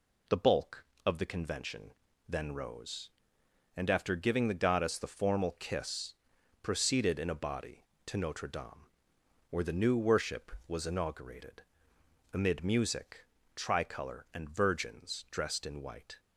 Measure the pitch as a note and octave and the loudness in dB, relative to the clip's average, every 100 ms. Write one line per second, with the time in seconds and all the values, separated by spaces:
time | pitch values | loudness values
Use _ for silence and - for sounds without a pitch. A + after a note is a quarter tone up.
0 | _ _ _ F#2+ B2+ F2 - - _ _ | _ _ _ 4 6 6 2 -18 _ _
1 | G2+ E2+ F#2+ F2+ D#2+ C#2+ - G#1+ G#1 _ | -2 0 -4 -4 -4 -4 -6 -10 -14 _
2 | _ _ - - D3+ C#3 B2+ A#2+ A#2 - | _ _ -6 -4 -4 -6 -8 -10 -10 -12
3 | - _ _ _ _ _ _ - F#2 F#2+ | -12 _ _ _ _ _ _ -4 2 4
4 | - F2+ A#2 A#2+ A#2 F#2+ F#2+ F2+ E2 - | 4 0 2 2 2 4 4 4 2 -2
5 | - - G2 G2 F2+ - - E2 - - | -8 0 2 2 0 -4 -6 -4 -4 -8
6 | - _ _ _ _ _ - F#2+ - C3 | -10 _ _ _ _ _ -4 0 2 4
7 | G#2 D2+ E2+ D#2 D2 C2+ B1 - _ _ | 2 2 -2 -2 -4 -6 -10 -18 _ _
8 | - G#2+ E2 D2+ D2 D2 A#1+ - - _ | -6 -4 -2 -4 -8 -8 -10 -16 -20 _
9 | _ _ _ _ _ F2 E2 E2+ A#2 B2 | _ _ _ _ _ -2 0 2 4 4
10 | A2 A2 - B1+ - - - E2 D#2+ F2+ | 6 6 4 -8 -10 -14 -4 -4 -2 -2
11 | D#2+ D2+ B1+ B1 - - _ _ _ _ | -2 -4 -14 -14 -16 -18 _ _ _ _
12 | _ _ _ F#2 G2 D#2 F2 A#2 A2 - | _ _ _ 0 2 2 2 2 2 -2
13 | - - - _ _ - - F#2 E2 - | -8 -20 -20 _ _ -10 0 2 2 -6
14 | C2 B1 - F2 D2+ D2+ G2+ E2+ A#1 A1 | -8 -8 -12 -10 -8 2 2 2 -4 -10
15 | - - - - D2+ - D2+ D2 C#2 A1+ | -12 -12 -6 -4 -4 -4 -6 -8 -10 -14
16 | - - _ | -18 -20 _